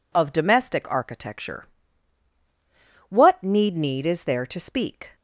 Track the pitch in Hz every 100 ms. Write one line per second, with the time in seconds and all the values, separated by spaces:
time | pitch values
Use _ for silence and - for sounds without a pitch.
0 | _ 175 147 160 165 240 - 151 - 131
1 | - 117 107 - - 69 - _ _ _
2 | _ _ _ _ _ _ _ _ _ _
3 | _ 202 320 359 190 208 208 170 147 131
4 | 156 175 - 123 127 175 - 262 202 _
5 | - _